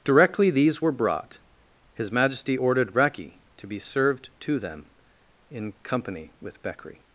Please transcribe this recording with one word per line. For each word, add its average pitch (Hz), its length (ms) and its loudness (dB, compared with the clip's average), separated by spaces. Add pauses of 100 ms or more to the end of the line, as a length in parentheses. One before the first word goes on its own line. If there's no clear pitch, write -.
Directly 180 460 6
these 147 340 2
were 156 120 2
brought, 107 480 -2 (520)
his 110 160 -6
Majesty 131 480 0
ordered 127 400 0
raki 131 460 -2 (160)
to - 100 -18
be 101 120 -8
served 135 500 -2 (120)
to 147 200 -4
them 80 300 -12 (600)
in 107 220 -10 (120)
company 98 580 -6
with - 200 -14
Bekri. - 380 -10 (140)